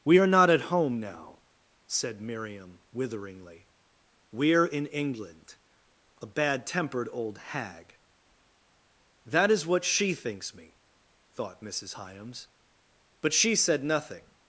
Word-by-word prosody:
"We 165 +5 +8
are 195 +1 +6
not 185 -1 +7
at 165 0 +3
home 155 -9 +1
now," 95 -7 -14 0.4
said 105 -2 -3
Miriam 105 -5 -11
witheringly. 100 -9 -10 0.6
"We're 160 +8 +4
in 145 -3 -4
England. 115 - -8 0.7
A - - -11
bad 140 +4 -1
tempered 140 -9 -3
old 110 -4 -7
hag!" - - -10 1.3
"That 175 +7 +4
is 205 -7 +2
what 180 +1 +1
she 180 +1 +2
thinks 100 - -9
me," - - -25 0.6
thought - - -10
Missus - - -8
Hyams. 105 +5 -15 0.7
But 155 0 -1
she 220 +8 +6
said 160 -8 +3
nothing. 150 0 -3
135 Hz, 125 wpm, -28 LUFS, 105-170 Hz, 1.3 s, We